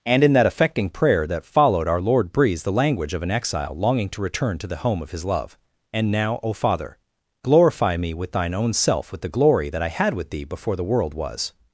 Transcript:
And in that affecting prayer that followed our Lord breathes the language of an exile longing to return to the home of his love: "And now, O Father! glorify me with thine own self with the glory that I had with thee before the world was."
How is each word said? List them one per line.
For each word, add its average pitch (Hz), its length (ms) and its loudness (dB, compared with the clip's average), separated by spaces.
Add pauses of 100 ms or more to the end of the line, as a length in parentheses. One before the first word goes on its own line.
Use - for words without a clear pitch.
And 127 200 6
in 147 100 8
that 123 140 6
affecting 110 420 0
prayer 90 380 2
that 82 180 -4
followed 101 420 2
our 85 140 0
Lord 107 300 0
breathes 104 320 2
the - 80 -4
language 101 420 -2
of 85 80 -6
an 87 80 -4
exile 78 460 -4
longing 107 340 -2
to - 120 -10
return 98 360 -4
to 85 100 -10
the 87 100 -8
home 110 220 -2
of 73 120 -10
his 85 120 -10
love: 85 360 -6 (340)
"And 110 160 0
now, 107 320 -2
O 110 120 -4
Father! 90 440 -4 (460)
glorify 135 540 4
me 85 180 -4
with 87 160 -8
thine 90 240 -2
own 113 180 -2
self - 380 -2
with 95 100 -12
the 92 80 -8
glory 107 400 2
that 82 140 -4
I 85 60 -2
had 185 260 -2
with 85 160 -6
thee 73 140 -8
before 82 340 -6
the 87 100 -6
world 101 240 -2
was." 73 400 -8 (220)